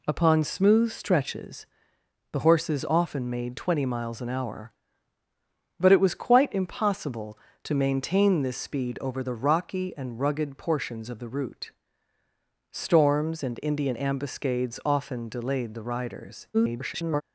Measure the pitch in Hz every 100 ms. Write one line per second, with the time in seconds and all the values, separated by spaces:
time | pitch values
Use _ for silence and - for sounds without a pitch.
0 | - 143 165 160 151 - 196 220 233 -
1 | - 170 135 - - - - _ _ _
2 | _ _ _ 135 160 165 - 143 - 160
3 | 170 139 123 123 123 127 - 160 135 120
4 | 117 110 123 131 120 - 110 _ _ _
5 | _ _ _ _ _ _ _ _ 185 190
6 | 185 - - 247 285 196 185 - 214 190
7 | 147 113 107 110 _ _ - 143 139 135
8 | - 190 202 175 131 120 - 143 123 117
9 | 131 127 127 117 139 160 - 185 185 -
10 | 127 117 143 147 147 135 - 151 - 113
11 | 110 113 120 135 131 - - _ _ _
12 | _ _ _ _ _ _ _ - - 165
13 | 147 147 156 160 127 120 151 143 139 120
14 | 139 139 135 - 135 123 127 - 151 143
15 | - 123 117 120 120 135 117 110 110 120
16 | 123 - 98 - - - 165 120 - -
17 | 165 147 _